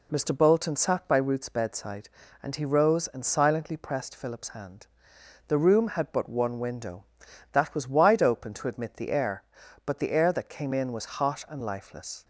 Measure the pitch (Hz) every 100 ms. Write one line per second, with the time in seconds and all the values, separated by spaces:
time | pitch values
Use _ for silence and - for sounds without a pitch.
0 | _ 147 - 135 156 165 - 143 - 185
1 | - 135 135 135 - 120 113 - 110 101
2 | - - - - - 135 143 147 156 165
3 | - 131 123 - 147 160 151 156 - 135
4 | - - 127 117 - 113 95 98 - _
5 | _ - - - _ 147 170 214 226 -
6 | 151 127 - 117 120 120 120 123 113 90
7 | _ _ - - - 139 156 151 127 139
8 | 180 220 139 117 110 104 131 117 117 -
9 | 117 131 117 95 _ - - - - 139
10 | 135 156 170 170 - - 143 131 127 117
11 | - - 139 135 - 147 113 98 - -
12 | - -